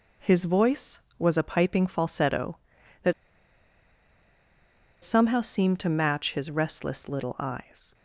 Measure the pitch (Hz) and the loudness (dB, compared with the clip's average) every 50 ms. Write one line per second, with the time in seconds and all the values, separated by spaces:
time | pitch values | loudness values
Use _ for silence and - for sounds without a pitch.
0 | _ _ _ _ - - 185 175 185 165 180 190 220 247 277 - - - - - | _ _ _ _ 2 2 2 2 4 2 2 4 4 4 2 -2 -6 -12 -12 -14
1 | _ _ _ _ 165 170 160 165 151 - - 170 175 185 - 185 185 185 - - | _ _ _ _ 0 2 2 2 -2 0 0 0 2 2 2 0 0 0 0 -2
2 | 165 160 - - 156 139 143 127 131 - 165 _ _ _ _ _ _ - - _ | -2 -2 0 0 2 2 2 -2 -4 -6 -10 _ _ _ _ _ _ -20 -20 _
3 | - 180 170 _ _ _ _ _ _ _ _ _ _ _ _ _ _ _ _ _ | 0 0 0 _ _ _ _ _ _ _ _ _ _ _ _ _ _ _ _ _
4 | _ _ _ _ _ _ _ _ _ _ _ _ _ _ _ _ _ _ _ _ | _ _ _ _ _ _ _ _ _ _ _ _ _ _ _ _ _ _ _ _
5 | - - - 226 233 226 247 240 226 - - - 190 185 185 180 - 175 160 156 | -6 2 4 4 4 4 2 -2 -2 -2 -2 0 2 2 2 0 0 0 0 2
6 | 156 151 147 147 - - - 147 139 156 147 156 156 156 - - - 143 131 - | 0 0 -2 -2 -4 -4 -4 -4 -6 -4 -2 -2 -2 -2 -4 -6 -4 -6 -6 -6
7 | - - 143 135 127 123 - - - 135 123 - - _ _ - - - _ _ | -8 -8 -6 -6 -6 -6 -6 -6 -6 -6 -6 -8 -12 _ _ -20 -20 -20 _ _